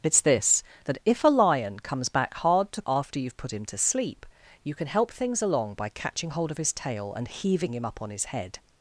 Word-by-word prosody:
It's - - +7
this, - - +6 0.2
that - - -3
if 235 +8 +3
a - - +11
lion 150 - +4
comes 130 -2 -3
back 130 -1 0
hard 185 +4 +3
to 215 - -6
after 140 +1 -1
you've 125 -2 -7
put 130 - -9
him 105 0 -8
to 105 - -9
sleep, 260 - +1 0.4
you 150 0 -6
can 165 +3 -6
help 220 +4 +1
things 245 -3 -2
along 115 - 0
by 105 +1 -6
catching 165 +9 -5
hold 165 0 -3
of 155 - -8
his 160 -2 +2
tail 105 -6 -6
and 120 +2 -7
heaving 185 -8 -2
him 120 -1 -6
up 115 -1 -7
on 110 -1 -9
his 100 0 -3
head. 90 - -8
140 Hz, 230 wpm, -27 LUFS, -, 0.4 s, a